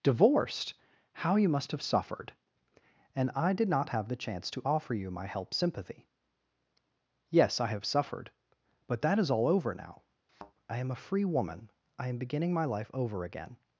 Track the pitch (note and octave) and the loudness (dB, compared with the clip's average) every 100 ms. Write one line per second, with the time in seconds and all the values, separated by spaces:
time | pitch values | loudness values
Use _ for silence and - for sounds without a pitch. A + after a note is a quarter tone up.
0 | C#3+ A#2 G#3+ D4 - - - - _ _ | 4 6 6 6 0 -6 -10 -12 _ _
1 | _ - E3 G#3 G3+ C#3+ - D3 - G2 | _ -4 2 4 4 2 -2 -6 0 0
2 | - - - - _ _ _ _ _ _ | 0 -10 -10 -16 _ _ _ _ _ _
3 | _ C#3 C3 C3+ E3+ F#3+ G#3+ C#3 C#3 A2+ | _ -2 0 2 0 2 2 2 0 -2
4 | G#2+ - - F#2 - B2+ C3+ D#3 - A2 | -2 -6 -4 -6 -6 -4 0 0 0 -4
5 | F#2+ F2+ G2 G2+ F#2+ - F3 G#2 F2+ - | -4 -6 -6 -6 -6 -2 -2 -2 -12 -16
6 | _ _ _ _ _ _ _ _ _ _ | _ _ _ _ _ _ _ _ _ _
7 | _ _ _ E3 A2+ - A2+ G#2+ - C#3+ | _ _ _ 4 4 2 -2 -2 0 0
8 | - F#2 - _ _ _ _ _ - A#2 | 0 -8 -12 _ _ _ _ _ -6 -2
9 | D3+ G#3 D#3 A2+ B2 F#3+ B2 F2+ E2+ - | 2 2 2 2 4 2 0 -6 -12 -18
10 | _ _ _ _ - _ - A#2+ B2+ B2+ | _ _ _ _ -20 _ -8 -6 -4 -6
11 | - G3 G3 D3 F2+ E2 A2+ _ _ - | -2 0 2 2 0 -6 -14 _ _ -8
12 | B2+ B2 B2+ D3 F3 E3+ D#3 G#2 A2 C3 | -4 -4 -2 0 0 0 0 -2 -4 -4
13 | A#2+ G2+ F2 E2+ D#2+ A#2+ _ | -2 -2 -6 -8 -12 -16 _